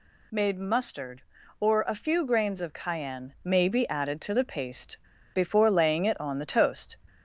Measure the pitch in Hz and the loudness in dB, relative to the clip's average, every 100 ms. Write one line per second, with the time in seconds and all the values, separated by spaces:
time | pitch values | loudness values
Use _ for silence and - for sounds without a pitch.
0 | _ _ _ 214 202 190 190 233 - - | _ _ _ -2 -2 -2 -2 0 0 -6
1 | 127 127 - - - _ 214 214 - 214 | -10 -12 -20 -20 -20 _ 2 2 0 -4
2 | 311 339 269 233 208 185 170 - - 165 | 0 0 2 2 2 -2 -6 -6 -6 -4
3 | 139 131 131 - 180 185 180 240 247 147 | -4 -6 -10 -10 0 2 4 2 0 -2
4 | 143 147 - 208 - 156 127 123 - - | -2 -4 -2 -2 -2 -6 -6 -8 -10 -12
5 | - - - - 175 208 220 185 160 156 | -16 -20 -4 -2 2 4 4 4 4 2
6 | 202 - 147 139 151 240 180 - - - | 0 -2 -4 -4 0 2 2 0 -8 -10
7 | - - | -16 -20